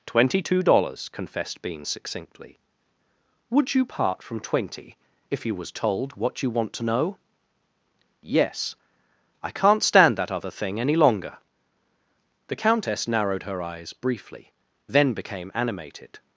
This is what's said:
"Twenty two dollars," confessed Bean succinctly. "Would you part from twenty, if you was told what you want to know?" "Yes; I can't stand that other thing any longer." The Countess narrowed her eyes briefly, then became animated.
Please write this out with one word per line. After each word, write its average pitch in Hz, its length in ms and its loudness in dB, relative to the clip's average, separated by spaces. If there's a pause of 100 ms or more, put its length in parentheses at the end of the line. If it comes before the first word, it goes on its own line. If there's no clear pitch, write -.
"Twenty 127 360 4
two 185 220 0
dollars," 98 460 2
confessed - 520 -8
Bean 78 240 -8
succinctly. - 720 -12 (920)
"Would 254 240 2
you 254 120 4
part 98 360 -2
from 113 180 -6
twenty, - 580 -4 (320)
if 135 160 -4
you 110 80 0
was 90 180 -6
told 113 440 -2
what 117 260 -2
you 127 80 0
want 113 240 -2
to 120 100 -6
know?" 131 340 0 (1040)
"Yes; - 540 -2 (680)
I - 100 -6
can't 208 320 4
stand 156 340 6
that 92 140 -2
other 90 200 -4
thing 101 280 -4
any 143 160 0
longer." 110 420 4 (1120)
The 131 80 -4
Countess 214 540 0
narrowed 104 360 0
her 95 180 -4
eyes 85 320 -8
briefly, - 600 -8 (340)
then 135 260 4
became 95 400 -8
animated. 92 680 -6 (160)